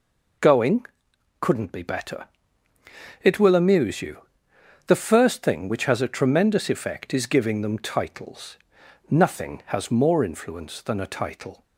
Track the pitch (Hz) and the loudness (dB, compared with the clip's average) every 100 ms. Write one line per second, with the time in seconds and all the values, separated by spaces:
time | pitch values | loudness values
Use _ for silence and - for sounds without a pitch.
0 | _ _ _ _ 156 135 120 233 - _ | _ _ _ _ 4 6 4 0 -4 _
1 | _ _ _ _ - 123 98 92 87 92 | _ _ _ _ -2 -2 -4 -10 -8 -8
2 | - - - _ _ _ _ _ _ - | -8 -14 -16 _ _ _ _ _ _ -20
3 | - - - 175 202 180 180 190 107 - | -20 0 0 4 4 6 4 4 2 -4
4 | 78 - _ _ _ _ _ _ - 175 | -10 -12 _ _ _ _ _ _ 0 0
5 | - 220 247 - - 82 95 113 - 120 | 4 4 4 2 -4 -4 -4 -4 0 0
6 | 127 - 131 151 214 196 - 123 - 85 | 0 0 2 4 2 0 -2 -4 -4 -10
7 | - 135 120 147 113 107 107 110 - - | -6 -6 0 0 0 -4 -4 -6 -4 -4
8 | 95 - - - - - _ _ - _ | -4 -10 -18 -16 -20 -20 _ _ -20 _
9 | _ 147 180 - 71 73 - 101 - 117 | _ 2 2 0 -12 -12 -6 -6 -2 0
10 | 147 165 101 - - 85 78 - - 104 | 2 2 -2 -6 -12 -12 -12 -12 -6 -6
11 | 95 - 82 - 95 - _ | -6 -8 -8 -8 -16 -18 _